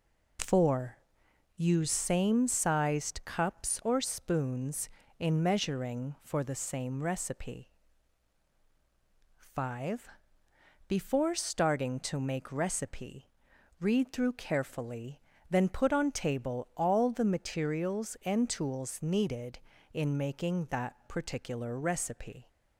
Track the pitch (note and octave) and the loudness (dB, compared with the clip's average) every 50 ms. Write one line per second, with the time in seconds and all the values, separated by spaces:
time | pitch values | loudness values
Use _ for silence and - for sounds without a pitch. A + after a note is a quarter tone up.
0 | _ _ _ _ _ _ _ - - - - F#3 E3+ D3+ C3+ B2+ B2+ B2 - _ | _ _ _ _ _ _ _ -10 0 2 4 6 6 4 4 0 -2 -6 -12 _
1 | _ _ _ _ _ _ _ _ _ _ _ - E3 E3+ F3 E3 D#3 D3+ - - | _ _ _ _ _ _ _ _ _ _ _ 0 2 4 4 4 4 2 0 -2
2 | - - F3 F3+ F#3+ G#3 A3 A#3+ B3+ B3 - - - E3+ D#3 D3+ D3 D3 D3 D3+ | 0 0 2 2 4 4 4 4 2 2 0 0 2 2 2 4 4 2 2 0
3 | - - - - - - - - E3 F#3 - - - - - - - A3+ B3 C4 | -2 -4 -8 -8 -10 -6 -2 0 0 0 -2 -4 -4 -4 -4 -2 0 0 0 0
4 | B3 - - - _ - E3+ D#3+ C#3 C3 B2+ B2+ B2+ C#3 D3+ - - - - - | 0 -2 -6 -8 _ 0 2 2 2 0 -2 -2 -4 -4 -4 -6 -8 -8 -10 -20
5 | - _ _ _ E3+ D#3+ D#3+ D#3 D#3+ F3+ G3+ G#3 - - C#3+ B2+ B2+ B2 A#2+ A#2+ | -20 _ _ _ 0 2 2 4 4 4 4 2 0 -2 -2 -2 -4 -4 -4 -4
6 | B2+ C#3 C#3+ - - - - D3 C3+ C3 C3+ - - - - C3 B2+ B2+ C3 C3+ | -6 -6 -8 -10 -10 -4 -2 -2 -2 -2 -4 -6 -6 -6 -4 -4 -4 -4 -4 -2
7 | D3+ E3 F3+ F3+ - - - _ - - B2+ B2 C3 _ _ _ _ _ _ _ | -2 -2 -2 -4 -4 -6 -6 _ -8 -10 -10 -12 -14 _ _ _ _ _ _ _
8 | _ _ _ _ _ _ _ _ _ _ _ _ _ _ _ _ _ _ _ _ | _ _ _ _ _ _ _ _ _ _ _ _ _ _ _ _ _ _ _ _
9 | _ _ _ _ _ _ _ _ - - _ D3 C3+ B2+ A#2+ A#2+ C3 E3 G#3+ A#3+ | _ _ _ _ _ _ _ _ -20 -8 _ -4 -4 -4 -4 -4 -4 -4 -4 -6
10 | - - - - _ _ _ _ _ _ _ _ _ - _ _ - _ F#3+ F#3+ | -8 -16 -20 -20 _ _ _ _ _ _ _ _ _ -20 _ _ -4 _ 0 0
11 | - - - C#4 D4+ E4 E4+ - - - - - E3+ D#3+ D3+ C#3 C3+ B2+ B2+ B2+ | 0 2 2 4 4 2 0 -2 -4 -4 0 2 4 4 4 2 0 -2 -2 -4
12 | - - - C#3 C3 C3+ C3+ C3 - - C3 C#3 E3 F#3 - - C#3+ - - - | -4 -4 -2 -2 0 0 -2 -4 -4 -6 -2 -2 -2 0 0 -4 -4 -6 -8 -12
13 | C3 - - C3+ - _ _ _ _ _ _ _ _ _ _ _ E3+ G3+ A3+ B3+ | -12 -12 -12 -16 -20 _ _ _ _ _ _ _ _ _ _ _ 0 2 4 4
14 | C4 B3+ - - B3 B3+ B3 - - - D#3+ C#3 C3 - - - A#2+ A#2 A#2+ A#2 | 2 0 0 0 0 0 0 -4 -4 0 0 0 0 -2 -6 -8 -8 -6 -8 -8
15 | A2+ B2+ C#3+ _ _ _ _ _ _ - F3+ F#3 F#3+ F3+ - - C4 C4+ C#4+ C#4+ | -8 -10 -12 _ _ _ _ _ _ 2 4 4 4 4 4 2 2 4 4 4
16 | C#4+ C#4+ - - - D#3+ C#3 C3 B2 C3+ B2 B2 B2 _ _ - E3 F3 G3 G#3+ | 2 2 0 0 0 0 0 0 -2 -4 -4 -4 -6 _ _ 0 2 4 6 6
17 | A#3+ B3 A#3 - A#3 G#3 F#3 E3+ _ - - E3 D#3 D3+ D#3 D#3+ E3+ F#3 G3 G#3+ | 4 2 2 2 2 2 2 0 _ -4 -2 0 0 0 0 0 0 0 -2 -2
18 | A3+ - - - - F3+ G3 A3 B3 A#3 - - D#3+ C#3 C3 C3 C3 B2 - - | -4 -6 -10 -6 -2 0 2 2 2 2 0 -2 -2 -2 -2 -4 -6 -6 -6 -4
19 | D#3 D#3+ F3+ G#3 G#3+ E3+ B2+ A#2+ A#2+ B2 B2+ - - - - - - _ - D#3 | -2 2 2 2 2 2 0 -4 -6 -10 -12 -14 -20 -20 -20 -20 -20 _ -2 0
20 | D3+ D3 C#3+ C#3+ C#3 C#3+ C#3 - F3 F3 F3+ F3+ E3 - - B2 B2 A#2+ - _ | 2 2 2 2 0 -2 -2 -2 -2 0 0 0 0 -2 -2 -2 -2 -4 -8 _
21 | _ _ - E3+ - - - B2 - - B2 A#2 A#2+ A#2 A#2+ C3 D3 E3+ F3 - | _ _ -6 -4 -4 -4 -6 -6 -6 -6 -6 -4 -4 -4 -4 -2 0 0 0 0
22 | - - A#2 _ - - - B2 A#2+ _ _ _ _ _ _ | -4 -6 -8 _ -10 -14 -14 -14 -18 _ _ _ _ _ _